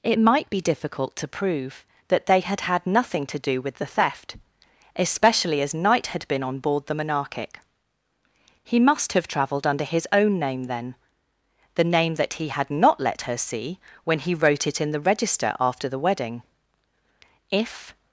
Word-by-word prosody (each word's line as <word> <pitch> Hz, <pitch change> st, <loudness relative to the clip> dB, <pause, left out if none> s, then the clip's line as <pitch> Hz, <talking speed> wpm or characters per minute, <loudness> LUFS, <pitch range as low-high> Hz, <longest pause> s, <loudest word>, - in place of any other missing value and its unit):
It 230 Hz, 0 st, +2 dB
might 230 Hz, +7 st, +5 dB
be 195 Hz, -2 st, -2 dB
difficult 150 Hz, -5 st, -3 dB
to 155 Hz, -, -5 dB
prove 145 Hz, -5 st, -5 dB, 0.2 s
that 185 Hz, -, +1 dB
they 190 Hz, -1 st, +6 dB
had 195 Hz, +2 st, -4 dB
had 180 Hz, 0 st, -1 dB
nothing 195 Hz, -, +1 dB
to 150 Hz, +4 st, -6 dB
do 135 Hz, -2 st, -2 dB
with 135 Hz, -1 st, -7 dB
the -, -, -5 dB
theft, -, -, -1 dB, 0.6 s
especially 180 Hz, -4 st, +3 dB
as 140 Hz, +2 st, -2 dB
Knight 210 Hz, +9 st, +3 dB
had 175 Hz, -3 st, -7 dB
been 135 Hz, -2 st, -1 dB
on 130 Hz, +1 st, -5 dB
board 145 Hz, +1 st, -2 dB
the 155 Hz, -, -3 dB
Monarchic. 150 Hz, -2 st, -4 dB, 1.0 s
He 240 Hz, -, +1 dB
must 285 Hz, +5 st, +4 dB
have 180 Hz, -3 st, +2 dB
travelled 140 Hz, +1 st, -2 dB
under 145 Hz, +1 st, 0 dB
his 165 Hz, +4 st, -2 dB
own 205 Hz, -1 st, +4 dB
name 130 Hz, -3 st, -3 dB
then, 125 Hz, 0 st, -7 dB, 0.8 s
the 170 Hz, -, +3 dB
name 165 Hz, -1 st, +2 dB
that 155 Hz, -, -1 dB
he 155 Hz, -1 st, -5 dB
had 140 Hz, +1 st, -3 dB
not 145 Hz, +3 st, +5 dB
let -, -, -2 dB
her 120 Hz, -1 st, -4 dB
see 125 Hz, +10 st, -3 dB, 0.3 s
when 160 Hz, -3 st, +1 dB
he 175 Hz, +3 st, -1 dB
wrote 150 Hz, -3 st, +3 dB
it 150 Hz, +1 st, -2 dB
in 150 Hz, -1 st, -1 dB
the 150 Hz, -1 st, -3 dB
register 205 Hz, +5 st, +1 dB
after 125 Hz, +2 st, -1 dB
the 135 Hz, 0 st, -6 dB
wedding. 125 Hz, -9 st, -2 dB, 1.1 s
If 210 Hz, +4 st, -3 dB
155 Hz, 180 wpm, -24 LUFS, 140-185 Hz, 1.1 s, they